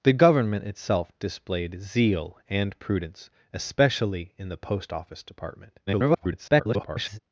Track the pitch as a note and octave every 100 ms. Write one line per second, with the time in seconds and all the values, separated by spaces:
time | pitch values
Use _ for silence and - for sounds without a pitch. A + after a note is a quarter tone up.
0 | C#3 C3 E3+ D3 A2 G#2 G2+ - - F#2+
1 | F2 _ G2 - - F2+ F2 E2 G2 A#2
2 | A2+ F2+ D2+ - _ G2 G2+ - - G2
3 | E2+ - - _ _ - - - C#3+ -
4 | G#2+ F#2 E2+ - F#2+ F2 - G2+ - E2
5 | E2 - - - F2 - - _ - G2+
6 | C#3 E3 F2+ E2+ - D3+ - G#2+ - G2
7 | - - _